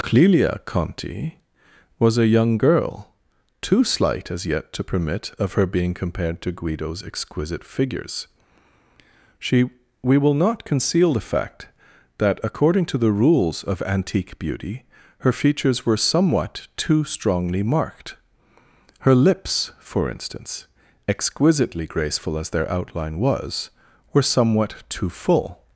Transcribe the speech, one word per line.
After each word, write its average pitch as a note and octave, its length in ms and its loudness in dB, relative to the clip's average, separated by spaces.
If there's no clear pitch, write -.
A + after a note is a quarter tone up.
Clelia C#3+ 640 4
Conti - 720 -6
was A2+ 180 4
a A#2 100 4
young A2+ 300 4
girl, - 560 0
too A3+ 220 2
slight - 480 -2
as F2 140 -6
yet D2+ 280 -4
to - 100 -8
permit E2+ 540 -4
of G2 160 -2
her G2+ 120 2
being F2+ 280 -2
compared E2+ 480 -6
to F2+ 100 -4
Guido's D#2+ 520 -6
exquisite D#2 600 -8
figures; - 640 -6
she B2 300 2
we C3 160 4
will C#3+ 160 4
not F#3+ 320 0
conceal E3 480 2
the A2 80 0
fact - 460 -6
that, G2+ 260 2
according E3 440 0
to - 100 -4
the A2+ 140 4
rules G#2 520 2
of G2 200 -2
antique F#2+ 560 -2
beauty, E2 440 -6
her C3 120 2
features C#3+ 540 0
were A2+ 120 4
somewhat D3 760 0
too D#3 280 0
strongly F2+ 600 0
marked. - 540 -4
Her C3 140 6
lips, - 640 2
for D2+ 300 -2
instance, - 580 -12
exquisitely C#3 800 0
graceful D#2 520 -4
as D#2 120 -6
their D#2+ 200 -2
outline D#2+ 500 -4
was, - 500 -2
were C#3+ 100 4
somewhat A2+ 680 0
too - 200 -4
full. - 520 -2